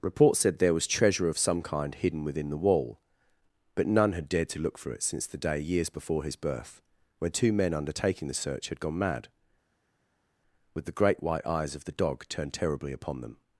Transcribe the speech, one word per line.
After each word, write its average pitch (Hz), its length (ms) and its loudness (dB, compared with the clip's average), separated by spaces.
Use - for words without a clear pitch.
Report 143 340 6
said 92 220 2
there 87 160 6
was 82 140 0
treasure 95 420 4
of 78 80 -2
some 87 240 2
kind 73 320 -4
hidden 82 300 -2
within 73 260 -4
the 73 80 -4
wall; 78 420 2
but 95 100 0
none 104 280 4
had 82 140 -6
dared 82 220 0
to - 100 -8
look 78 200 -2
for 67 120 -8
it - 120 -6
since - 240 -4
the - 100 -12
day, 76 220 -2
years 82 300 0
before 76 340 -4
his 73 120 -6
birth, 65 460 -6
when 85 120 -2
two 117 220 2
men 92 220 2
undertaking 76 520 -2
the 67 60 -6
search - 360 -6
had - 100 -8
gone 80 180 -4
mad, 82 300 -2
with 80 100 -6
the 80 60 -8
great - 320 2
white 82 200 -2
eyes 78 300 -2
of 76 120 -12
the 80 60 -8
dog 73 360 -2
turned 73 260 -6
terribly 71 380 -4
upon 65 280 -8
them. 57 180 -14